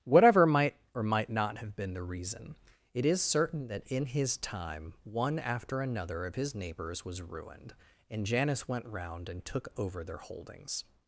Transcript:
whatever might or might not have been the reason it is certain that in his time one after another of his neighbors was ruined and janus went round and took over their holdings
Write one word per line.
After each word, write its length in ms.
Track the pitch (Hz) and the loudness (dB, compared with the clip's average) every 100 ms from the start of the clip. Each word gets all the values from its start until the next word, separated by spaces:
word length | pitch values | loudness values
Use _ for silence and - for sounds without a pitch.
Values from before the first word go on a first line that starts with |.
whatever 420 | - 151 233 196 | 8 10 10 10
might 300 | 165 147 143 - _ | 8 6 4 0 _
or 80 | 123 | -2
might 260 | 107 110 113 | 2 2 2
not 300 | 110 107 110 | 0 0 -4
have 160 | 107 | -10
been 180 | 104 98 | -6 -4
the 100 | 90 | -4
reason 520 | 90 90 90 - - - - _ _ | -6 -6 -6 -8 -12 -16 -20 _ _
it 120 | 123 | 0
is 160 | 139 180 | 2 2
certain 460 | - 151 170 156 123 | 2 2 2 -2 -4
that 180 | 101 - | -6 -4
in 200 | 131 139 | -2 0
his 300 | 139 135 - | 0 0 -2
time 560 | - 98 85 78 82 - | -6 -6 -6 -8 -10 -14
one 340 | - 110 131 156 | -6 -2 0 0
after 420 | 123 120 - 135 | -2 -4 -4 -4
another 460 | 135 113 87 85 | -2 -2 -4 -4
of 120 | 90 | -4
his 200 | 123 143 | -4 -4
neighbors 500 | 113 87 82 82 87 | -4 -8 -6 -8 -8
was 160 | 92 90 | -8 -8
ruined 520 | 85 82 78 69 - - - _ _ | -8 -12 -12 -16 -18 -20 -20 _ _
and 160 | 110 | -6
janus 420 | 101 120 147 135 - | 0 2 2 0 -4
went 180 | 123 117 | -6 -6
round 420 | 101 87 85 87 | -8 -8 -8 -8
and 160 | 90 | -10
took 240 | - - - - | -6 -6 -6 -6
over 260 | 98 90 | -6 -6
their 140 | 85 - | -10 -12
holdings 680 | - 85 80 - 92 - - _ | -12 -14 -14 -16 -10 -10 -10 _